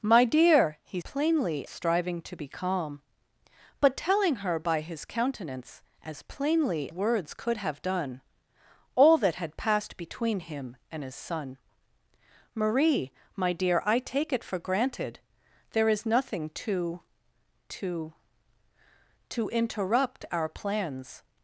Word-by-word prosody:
'My 230 Hz, +3 st, +8 dB
dear,' 290 Hz, -, +6 dB
he 185 Hz, -, -6 dB
plainly, 275 Hz, -, 0 dB
striving 170 Hz, 0 st, -1 dB
to -, -, -11 dB
be 150 Hz, -, -7 dB
calm, 170 Hz, -3 st, -3 dB, 0.8 s
but 275 Hz, -2 st, +5 dB
telling 380 Hz, -, +3 dB
her 180 Hz, -4 st, -1 dB
by 160 Hz, 0 st, 0 dB
his 155 Hz, -1 st, -8 dB
countenance 200 Hz, -, -4 dB, 0.2 s
as 155 Hz, -2 st, -10 dB
plainly 280 Hz, -, 0 dB
words 200 Hz, -1 st, -1 dB
could 235 Hz, -1 st, -2 dB
have 155 Hz, -8 st, -4 dB
done 165 Hz, -9 st, -2 dB, 0.8 s
all 310 Hz, +5 st, +9 dB
that 190 Hz, -, +2 dB
had 165 Hz, -3 st, -6 dB
passed 210 Hz, -1 st, 0 dB
between 200 Hz, +4 st, -3 dB
him 140 Hz, -6 st, -9 dB, 0.2 s
and 155 Hz, -3 st, -6 dB
his 130 Hz, 0 st, -9 dB
son, 145 Hz, -6 st, -6 dB, 1.0 s
'Marie, 220 Hz, -, +2 dB, 0.2 s
my 180 Hz, -1 st, +1 dB
dear, 180 Hz, -1 st, +2 dB
I 220 Hz, +4 st, +4 dB
take 280 Hz, +3 st, -2 dB
it 245 Hz, -, 0 dB
for 185 Hz, -, -4 dB
granted 220 Hz, +9 st, -2 dB, 0.5 s
there 220 Hz, 0 st, +3 dB
is 215 Hz, 0 st, +2 dB
nothing 220 Hz, -, 0 dB
to 175 Hz, -1 st, -3 dB, 0.7 s
to 165 Hz, -4 st, -5 dB, 1.2 s
to 225 Hz, -4 st, -2 dB
interrupt 230 Hz, +2 st, 0 dB
our 160 Hz, -2 st, 0 dB
plans.' 165 Hz, -10 st, -5 dB
185 Hz, 130 wpm, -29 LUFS, 160-235 Hz, 1.2 s, all